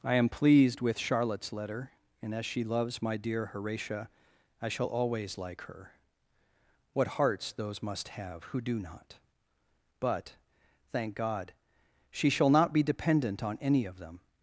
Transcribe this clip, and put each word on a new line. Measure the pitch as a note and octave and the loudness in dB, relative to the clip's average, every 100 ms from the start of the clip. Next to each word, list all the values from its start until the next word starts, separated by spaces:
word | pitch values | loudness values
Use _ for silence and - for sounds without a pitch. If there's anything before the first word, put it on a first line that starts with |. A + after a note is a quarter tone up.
I | B2 | 2
am | B2 A#2+ | 4 4
pleased | - D3 D3 C3 A#2 | 4 8 8 8 4
with | A#2+ A2+ | -2 0
Charlotte's | - A#2+ A#2 G#2 - | 0 0 0 -2 -8
letter; | G#2+ G#2 G#2+ C3 _ _ _ | -8 -6 -8 -10 _ _ _
and, | A2 | -6
as | A2 | -6
she | A2+ B2+ | -4 -4
loves | A2+ A#2 A#2+ - | 0 0 -2 -2
my | A2 A2 | -4 -2
dear | A2+ A2+ A2 | -2 -4 -4
Horatia, | G2+ G#2 A2 - G#2 - _ _ _ _ _ | -6 -6 -6 -6 -8 -8 _ _ _ _ _
I | A2+ | -6
shall | - B2 | -2 -2
always | A#2+ B2 A2+ G2+ - | 0 -2 -2 -6 -8
like | F2+ F2+ | -10 -10
her. | - F2 F#2+ _ _ _ _ _ _ _ _ _ _ | -14 -16 -18 _ _ _ _ _ _ _ _ _ _
What | C3+ B2+ - | -2 0 2
hearts | C#3 G2 - | 2 0 -6
those | - G#2+ G#2 | -6 -6 -6
must | G#2 G2 - | -6 -6 -10
have, | - F#2+ E2+ | -10 -10 -10
who | - B2+ | -6 -6
do | A#2 A#2 | -4 -6
not! | F2 E2 _ - _ _ _ _ _ _ _ _ | -6 -16 _ -20 _ _ _ _ _ _ _ _
But, | B2 F#2 - - _ _ _ _ _ | -2 -2 -6 -20 _ _ _ _ _
thank | B2+ A2 | -4 -4
God, | G#2 A2+ G#2 F#2 _ _ _ _ _ _ | -4 -4 -4 -8 _ _ _ _ _ _
she | - D3 | 0 0
shall | - C#3+ | 4 6
not | D3 E3 | 8 6
be | D3+ | 2
dependent | D3 C#3 E3 D#3 B2 G2+ | 2 0 2 2 2 -2
on | A2 G#2+ | -4 -4
any | C#3 C#3 | 2 2
of | G2 F2+ | 0 -8
them. | E2 F2 _ _ | -14 -14 _ _